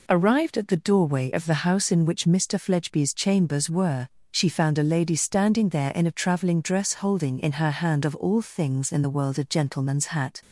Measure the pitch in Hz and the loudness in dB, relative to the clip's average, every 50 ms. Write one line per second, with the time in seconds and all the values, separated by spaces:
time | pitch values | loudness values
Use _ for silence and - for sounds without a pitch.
0 | _ - 190 175 180 208 240 294 330 320 - 226 208 - 196 165 _ - 202 196 | _ 2 2 4 4 4 4 4 2 0 -2 -6 -2 -2 -2 -2 _ 2 4 4
1 | 175 143 143 131 131 131 - 170 165 160 160 147 - 175 185 196 - - 196 170 | 4 2 2 -2 -2 -2 -4 -4 0 0 0 0 2 0 0 2 2 2 2 2
2 | 165 160 170 - - 175 175 190 - - - 190 - - 185 175 - - - 156 | 2 2 0 0 2 2 2 2 0 -2 -4 -4 0 0 -2 -2 -2 -2 -2 0
3 | 143 139 - - - 202 196 196 180 143 143 143 147 - 160 180 190 175 139 127 | 0 0 -2 -2 0 2 2 2 2 2 0 -2 -2 -2 -2 -2 0 0 -2 -4
4 | 123 - _ - - _ - - - 165 - - 165 156 147 151 147 151 165 170 | -6 -10 _ -20 -20 _ -4 0 0 0 2 2 0 2 2 2 2 2 2 2
5 | 170 165 170 147 - - - 196 196 214 214 226 214 185 - 151 139 139 - - | 2 0 0 -2 -2 0 0 2 2 2 2 2 0 0 0 0 -2 -2 0 0
6 | 170 170 - - - 185 180 180 - 180 170 170 156 - 185 190 196 - - - | 0 0 -2 -2 -2 -2 0 0 0 0 0 0 0 0 -2 -2 -2 -4 -6 -4
7 | 196 196 202 185 160 135 127 131 - 156 139 147 160 156 143 143 170 170 156 143 | -2 -2 -2 0 -2 -2 -4 -2 -2 -2 -2 0 -2 -2 0 0 0 0 0 0
8 | 139 151 143 - - 175 202 233 214 - - - 160 135 131 131 139 - 165 147 | 0 -2 -4 -2 -2 0 0 0 -2 -4 -6 -4 -2 -2 -2 -2 -2 -2 -2 0
9 | 143 139 135 143 139 139 135 151 139 _ - 170 147 131 - 143 135 139 139 143 | -2 0 -2 -2 -2 -2 -2 -4 -4 _ -2 -2 -2 -2 -2 -4 -2 -2 -2 -2
10 | 143 - - 156 131 131 _ - _ - | -4 -4 -4 -4 -4 -4 _ -16 _ -20